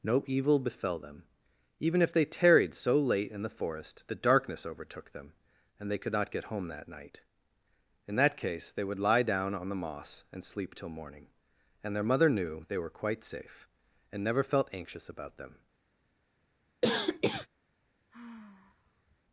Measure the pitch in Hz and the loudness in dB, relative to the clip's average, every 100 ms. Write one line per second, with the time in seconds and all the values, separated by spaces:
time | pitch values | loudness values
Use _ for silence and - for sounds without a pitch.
0 | 110 127 135 135 135 143 123 - 95 85 | 2 0 2 0 4 4 2 -2 -2 -2
1 | 76 73 - _ _ _ _ _ 160 175 | -6 -16 -20 _ _ _ _ _ 0 4
2 | 170 165 151 - 175 160 90 - 127 143 | 4 4 0 4 8 8 6 0 2 4
3 | 135 101 104 104 107 - 87 80 76 - | 4 2 0 -4 -6 -4 -4 -4 -10 -18
4 | - 104 120 131 - 82 85 80 78 - | -10 -2 4 4 4 -8 -8 -10 -10 -12
5 | - 76 71 _ _ _ _ _ 104 104 | -12 -14 -16 _ _ _ _ _ -4 -2
6 | 117 104 101 95 - 107 87 76 - 76 | 0 0 0 -4 -6 -6 -6 -8 -12 -14
7 | 73 - _ _ _ _ _ _ _ _ | -16 -20 _ _ _ _ _ _ _ _
8 | - 107 143 - 95 85 - - 98 98 | -4 2 2 2 -4 -4 -6 -4 -4 0
9 | 101 117 113 95 95 98 92 98 82 73 | 4 4 4 0 0 -2 -4 -4 -4 -6
10 | - - _ 95 - - 95 - 87 80 | -12 -16 _ -12 -8 -6 -8 -8 -10 -10
11 | 76 73 69 _ _ _ _ _ 107 104 | -12 -14 -20 _ _ _ _ _ -4 0
12 | 107 135 160 110 85 78 - 98 82 - | 2 6 6 4 0 -4 -4 -4 -4 -4
13 | 107 110 - 67 - - - _ _ _ | -2 -2 -6 -12 -12 -20 -20 _ _ _
14 | _ 104 104 120 131 139 - 92 85 82 | _ -4 0 0 2 2 0 -6 -10 -12
15 | - - 71 - 65 - _ _ _ _ | -12 -10 -12 -10 -14 -14 _ _ _ _
16 | _ _ _ _ _ _ _ _ 466 466 | _ _ _ _ _ _ _ _ 0 2
17 | - - - 784 - _ _ _ _ _ | -2 0 -2 -2 -10 _ _ _ _ _
18 | _ 233 233 226 208 196 190 _ _ _ | _ -20 -18 -18 -20 -20 _ _ _ _
19 | _ _ _ | _ _ _